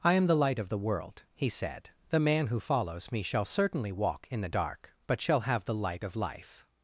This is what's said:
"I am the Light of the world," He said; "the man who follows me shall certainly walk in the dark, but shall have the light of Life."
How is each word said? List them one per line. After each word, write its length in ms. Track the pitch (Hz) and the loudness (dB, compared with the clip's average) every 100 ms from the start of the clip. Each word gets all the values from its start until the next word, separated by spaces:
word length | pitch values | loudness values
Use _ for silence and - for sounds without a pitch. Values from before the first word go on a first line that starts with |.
"I 100 | 175 | 6
am 120 | 185 | 4
the 100 | 180 | 6
Light 220 | 156 139 123 | 4 4 0
of 120 | 95 | -2
the 100 | 104 | -2
world," 440 | 107 92 90 - _ | 0 -2 -4 -16 _
He 120 | _ 127 | _ -2
said; 440 | - 87 67 - _ _ | 0 -4 -6 -16 _ _
"the 100 | 160 | 2
man 280 | 151 156 131 | 4 2 2
who 120 | 117 | -2
follows 520 | - 135 90 85 - | 0 0 0 -6 -4
me 100 | 113 | -4
shall 240 | 95 117 | 0 0
certainly 460 | 101 - 196 160 104 | 0 2 2 0 -4
walk 360 | 92 101 76 - | 0 0 -2 -6
in 100 | 117 | -4
the 80 | 92 | -2
dark, 460 | 98 80 - - _ - | -2 -2 -6 -18 _ -4
but 120 | 123 | -2
shall 220 | - 143 | 2 0
have 240 | 110 117 - | 2 -2 -2
the 80 | |
light 300 | 110 98 87 | -2 -2 -4
of 120 | 101 110 | -6 -4
Life." 500 | 92 - - - - _ | -4 -6 -16 -20 -20 _